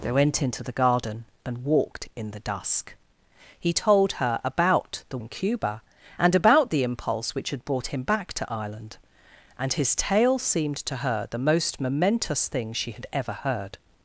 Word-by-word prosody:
They -, -, -3 dB
went 145 Hz, +4 st, +3 dB
into 130 Hz, -4 st, -2 dB
the -, -, -7 dB
garden 125 Hz, -3 st, +1 dB, 0.2 s
and 125 Hz, 0 st, -7 dB
walked 150 Hz, +1 st, +1 dB
in 110 Hz, -3 st, -7 dB
the 105 Hz, -, -11 dB
dusk. 110 Hz, -, -3 dB, 0.6 s
He 170 Hz, -, 0 dB
told 200 Hz, 0 st, +5 dB
her 120 Hz, -3 st, -1 dB
about 170 Hz, +8 st, +1 dB
the 130 Hz, -, -6 dB
in 115 Hz, -2 st, -9 dB
Cuba 190 Hz, -, -3 dB, 0.4 s
and 175 Hz, +1 st, +5 dB
about 235 Hz, -, +7 dB
the 145 Hz, -5 st, +1 dB
impulse 115 Hz, -2 st, -3 dB
which -, -, -4 dB
had 140 Hz, -4 st, -7 dB
brought 130 Hz, -4 st, -2 dB
him 135 Hz, -3 st, -5 dB
back 205 Hz, +6 st, -1 dB
to -, -, -5 dB
Ireland, 110 Hz, 0 st, -8 dB, 0.6 s
and 135 Hz, +1 st, 0 dB
his 135 Hz, -6 st, +2 dB
tale 235 Hz, +6 st, +4 dB
seemed 155 Hz, -, 0 dB
to 130 Hz, -, -4 dB
her 120 Hz, -5 st, -2 dB
the 115 Hz, -, -5 dB
most 155 Hz, +6 st, +2 dB
momentous 150 Hz, -, +1 dB
thing 115 Hz, -5 st, -4 dB
she 120 Hz, +1 st, -2 dB
had 120 Hz, +4 st, -12 dB
ever 135 Hz, -3 st, -3 dB
heard. 115 Hz, -8 st, -4 dB
130 Hz, 180 wpm, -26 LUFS, 115-170 Hz, 0.6 s, about